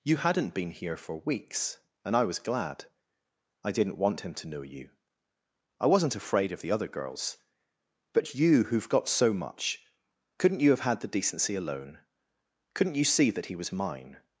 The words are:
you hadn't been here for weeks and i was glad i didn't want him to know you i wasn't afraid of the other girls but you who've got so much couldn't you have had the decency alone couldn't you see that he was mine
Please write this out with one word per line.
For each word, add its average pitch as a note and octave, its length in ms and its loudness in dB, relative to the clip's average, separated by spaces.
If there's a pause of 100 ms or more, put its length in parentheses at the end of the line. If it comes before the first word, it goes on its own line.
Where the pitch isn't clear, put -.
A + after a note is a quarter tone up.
you D3 140 2
hadn't E3+ 380 0
been F2 160 -2
here E2 260 -4
for D#2+ 240 -8
weeks - 560 -4 (260)
and G#2 140 0
i B2 60 4
was F2+ 160 -2
glad A2 460 -4 (760)
i G#2 80 -2
didn't G2 280 0
want G2 220 0
him E2+ 140 -8
to - 120 -12
know D2 160 -8
you C2+ 260 -14 (920)
i - 60 -2
wasn't E3 300 4
afraid G2 360 0
of F2 100 -8
the E2 100 -2
other G#2+ 160 0
girls C2+ 500 -8 (720)
but - 220 0
you C#3+ 320 6
who've A2+ 240 -2
got - 180 2
so A#2 240 4
much - 520 -4 (560)
couldn't F3+ 220 4
you C#3+ 100 8
have B2+ 80 4
had A#2+ 220 0
the - 120 -6
decency G2 400 -2
alone D2+ 460 -6 (760)
couldn't F#3 220 0
you C#3+ 80 2
see C#3+ 260 4
that F#2 160 -4
he F#2 100 -8
was E2+ 160 -8
mine C#2 500 -6 (180)